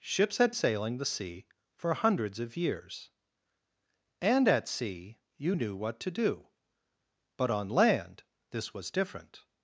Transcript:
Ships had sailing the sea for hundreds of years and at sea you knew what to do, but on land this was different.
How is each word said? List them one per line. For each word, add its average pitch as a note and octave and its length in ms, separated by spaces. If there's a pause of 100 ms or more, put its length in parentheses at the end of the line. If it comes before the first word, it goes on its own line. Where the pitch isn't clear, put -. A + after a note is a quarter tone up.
Ships - 340
had A#3+ 140
sailing A2+ 460
the C#3 80
sea F2+ 420 (300)
for E3+ 160
hundreds A#2 480
of A#2 160
years G2 520 (1120)
and A#3+ 280
at B2+ 180
sea G2 520 (180)
you E3 180
knew A2+ 240
what G#2+ 240
to F#3 100
do, F3 380 (880)
but B2 140
on G#2 180
land A2 540 (280)
this - 220
was G2 180
different. C3+ 540 (200)